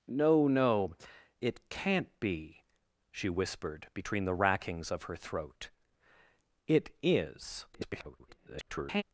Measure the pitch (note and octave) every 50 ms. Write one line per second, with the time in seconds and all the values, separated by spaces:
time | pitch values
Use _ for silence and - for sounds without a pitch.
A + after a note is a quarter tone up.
0 | _ - A#2+ C#3 D3+ D#3 D#3+ D#3 D3 C#3+ C3+ C3+ C3 B2 A2+ G#2 G2 E2+ D#2 _
1 | - - - - - _ _ _ - A#2+ - - _ _ - - - F#3+ G3 F3+
2 | - - _ _ A2+ G2+ F2 D#2+ D#2 D#2 - - _ _ _ _ _ _ _ _
3 | _ _ - - - G2 F2 F#2 F#2 - - - - E2 D2+ D2+ - - _ G2+
4 | F2+ - G#2+ G#2 F#2+ F#2 F#2 F2 G2+ G2 F#2+ F#2+ - - F2 E2 D#2+ - F#2+ E2+
5 | - - F2 - - - - F2 D#2 C#2+ - _ - - _ _ _ _ _ _
6 | _ _ - _ _ _ _ _ _ _ _ _ _ - D#3 D3 - - - _
7 | - F3 F3 A2 D#2+ C#2 - - - - - - - _ - - - - - -
8 | - D2+ C2 _ - _ - _ _ - - C#2+ - _ - D#2 C#2+ C#2+ - G#3
9 | G#3 _